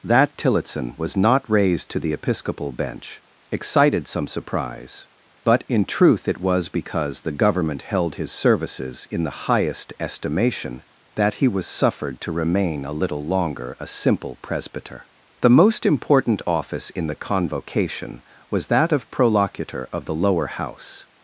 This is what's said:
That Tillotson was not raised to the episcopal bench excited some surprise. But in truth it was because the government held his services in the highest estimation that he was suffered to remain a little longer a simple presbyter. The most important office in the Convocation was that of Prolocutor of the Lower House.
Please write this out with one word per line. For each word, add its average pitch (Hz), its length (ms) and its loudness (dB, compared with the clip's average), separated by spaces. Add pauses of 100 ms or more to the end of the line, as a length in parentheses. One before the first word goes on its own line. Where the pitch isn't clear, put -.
That 123 320 4
Tillotson 78 600 -2
was 80 180 -4
not 113 320 4
raised 98 440 2
to 95 80 -2
the 78 140 -2
episcopal - 580 -4
bench 60 500 -8 (300)
excited 120 560 2
some 78 200 -4
surprise. 62 800 -8 (360)
But 117 240 4
in 107 180 2
truth 147 420 4
it 92 120 -2
was 90 300 0
because 78 520 -4
the 78 120 -4
government 80 500 0
held 87 320 -2
his 80 180 -6
services 78 760 -2
in 87 140 -2
the - 240 -6
highest 95 520 0
estimation 78 840 -4 (320)
that 104 200 2
he 135 120 2
was 95 180 0
suffered 73 560 -2
to - 100 -6
remain 82 540 0
a 73 80 -6
little 76 320 -4
longer 78 540 -2
a 76 80 -10
simple 76 480 -2
presbyter. - 720 -8 (320)
The 120 100 6
most 175 340 8
important 135 640 2
office 78 460 -2
in 82 160 -4
the 76 80 -4
Convocation 78 1040 -4 (300)
was 95 160 0
that 135 240 2
of 143 180 -2
Prolocutor 101 840 0
of 82 140 -6
the 80 100 -2
Lower 87 300 2
House. - 640 -10 (160)